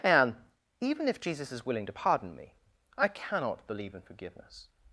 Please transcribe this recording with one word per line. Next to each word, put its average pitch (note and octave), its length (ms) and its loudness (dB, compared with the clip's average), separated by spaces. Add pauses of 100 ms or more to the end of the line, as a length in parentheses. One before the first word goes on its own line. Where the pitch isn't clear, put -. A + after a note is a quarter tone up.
Anne, C3+ 320 8 (440)
even D4 280 0
if A#3+ 120 -2
Jesus D3 320 -6
is A#2+ 140 -10
willing A2+ 200 -2
to - 80 -8
pardon B2+ 420 0
me, C2+ 220 -18 (420)
I - 120 2
cannot - 580 -4
believe G2+ 280 -8
in F#2+ 60 -12
forgiveness.' - 680 -16 (240)